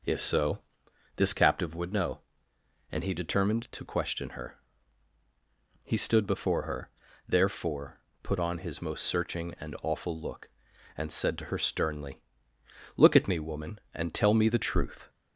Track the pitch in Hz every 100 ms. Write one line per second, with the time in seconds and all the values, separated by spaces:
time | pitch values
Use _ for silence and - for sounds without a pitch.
0 | - 78 - 80 76 110 _ _ _ _
1 | _ - 98 - 82 - 85 80 87 101
2 | 80 65 _ _ _ _ _ _ _ -
3 | 95 85 85 101 98 113 - - - 87
4 | 78 - 69 - 60 - _ _ _ _
5 | _ _ _ _ _ _ _ _ - 110
6 | - 113 98 101 95 85 80 65 - _
7 | _ - - 90 98 - 85 73 69 -
8 | _ _ - 95 85 85 85 73 80 78
9 | - 87 85 87 85 - 78 - 78 80
10 | 90 80 78 65 - _ _ _ - -
11 | 78 - 87 80 82 90 - - 80 76
12 | 71 - _ _ _ _ _ - - -
13 | 139 139 - 87 78 78 78 104 _ -
14 | 85 - 104 110 110 113 - - - -
15 | - _ _